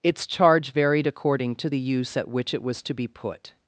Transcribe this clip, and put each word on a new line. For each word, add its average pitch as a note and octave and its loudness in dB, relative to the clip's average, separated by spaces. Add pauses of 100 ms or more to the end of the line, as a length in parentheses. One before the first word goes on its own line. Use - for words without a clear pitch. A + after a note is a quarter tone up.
Its E3+ 0
charge D#3+ 4
varied D3 2
according C3 0
to D#3+ -6
the C#3+ -2
use B2+ -2
at - -2
which B2 -2
it A2+ -4
was B2 -4
to C3+ -6
be A#2+ -4
put. - -10 (140)